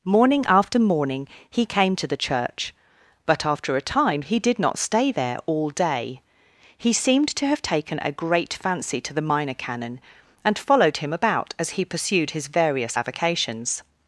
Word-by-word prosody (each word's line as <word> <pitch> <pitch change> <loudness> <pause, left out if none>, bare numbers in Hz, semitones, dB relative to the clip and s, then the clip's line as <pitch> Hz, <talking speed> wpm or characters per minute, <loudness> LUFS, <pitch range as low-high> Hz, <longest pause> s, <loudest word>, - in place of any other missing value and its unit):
Morning 245 +9 +5
after 195 +6 +5
morning 145 - +1 0.2
he 235 - 0
came 195 -3 +2
to 155 - -3
the 145 0 -3
church, 125 -4 -2 0.5
but 160 -1 +2
after 150 -3 -1
a 130 - 0
time 145 +1 +1
he 225 +9 0
did 240 0 +1
not 195 - 0
stay 240 +5 +2
there 125 - -3
all 155 -2 -1
day. 135 -6 -2 0.5
He 235 - +1
seemed 260 +6 +4
to 285 - -1
have 295 +1 +1
taken 155 -2 -2
a - - -2
great 170 +3 -1
fancy 185 -8 -3
to 150 - -7
the 155 - -1
Minor 150 -3 -1
Canon, 120 0 -8 0.4
and 210 -1 +2
followed 260 - +4
him 150 0 -5
about 210 +4 0
as 165 -1 -2
he 190 - -2
pursued 170 -2 0
his 155 -3 -6
various 140 -7 0
avocations. 120 -2 -1
160 Hz, 175 wpm, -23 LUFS, 140-200 Hz, 0.5 s, Morning